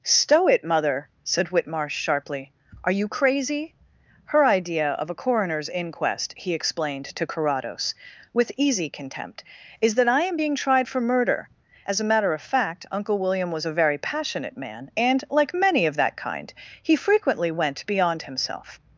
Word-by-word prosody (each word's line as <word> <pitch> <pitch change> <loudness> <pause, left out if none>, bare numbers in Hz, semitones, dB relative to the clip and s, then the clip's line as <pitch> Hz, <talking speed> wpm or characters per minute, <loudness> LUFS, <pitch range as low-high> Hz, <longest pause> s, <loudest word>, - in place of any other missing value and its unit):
"Stow 320 +5 +6
it, - - +5
mother!" 150 -4 0 0.2
said 175 0 +1
Whitmarsh 155 -4 -1
sharply. 140 -1 -3 0.3
"Are 180 - +2
you 200 +2 0
crazy? 280 +6 0 0.5
Her 300 0 +5
idea 170 - +2
of 155 +3 -5
a - - -8
coroner's 185 - -1
inquest," 170 -4 -3
he 180 -4 -4
explained 150 -4 -2
to 165 - -3
Carrados, 145 -5 -2 0.4
with 240 0 +2
easy 260 - +1
contempt, 135 -2 -11 0.4
"is 225 0 +3
that 245 +1 +4
I 270 +6 +4
am 355 -2 -2
being 305 -2 0
tried 265 -2 +3
for 255 +1 -3
murder. 245 +1 +1 0.4
As 200 0 0
a 220 0 -1
matter 220 -6 +3
of 155 - -8
fact, 210 -10 -1
Uncle 205 +1 -1
William 185 -1 -1
was 160 -1 -3
a 165 - -3
very 155 -2 +3
passionate 300 - -4
man, 135 +1 -11
and, 260 +4 +3
like 300 +4 +2
many 385 +1 +4
of - - 0
that - - +1
kind, - - -7 0.3
he 320 -1 +4
frequently 400 - +2
went 155 -4 -2
beyond 180 -5 +1
himself. 130 -2 -5
190 Hz, 170 wpm, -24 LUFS, 155-260 Hz, 0.5 s, Stow